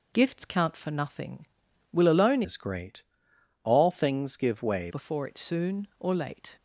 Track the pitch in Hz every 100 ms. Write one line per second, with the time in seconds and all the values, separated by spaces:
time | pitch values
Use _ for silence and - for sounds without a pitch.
0 | _ 220 262 - - 185 165 - - 147
1 | 143 - - 131 - _ _ _ _ 165
2 | 175 165 214 277 196 - 98 92 92 -
3 | _ _ _ _ _ _ 113 127 175 -
4 | 147 135 139 - 127 110 113 95 87 113
5 | - 151 139 - - 170 175 196 202 _
6 | 180 185 143 - - -